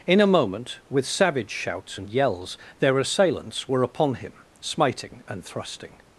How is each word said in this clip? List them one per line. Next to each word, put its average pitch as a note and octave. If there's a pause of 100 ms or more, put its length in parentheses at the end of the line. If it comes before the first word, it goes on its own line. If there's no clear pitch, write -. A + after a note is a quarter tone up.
In F#3
a G#3
moment, B2 (100)
with C3+
savage C#3+
shouts -
and G2
yells, G#2 (220)
their C3+
assailants A#2
were C3
upon C3+
him, - (200)
smiting -
and F#2+
thrusting. - (160)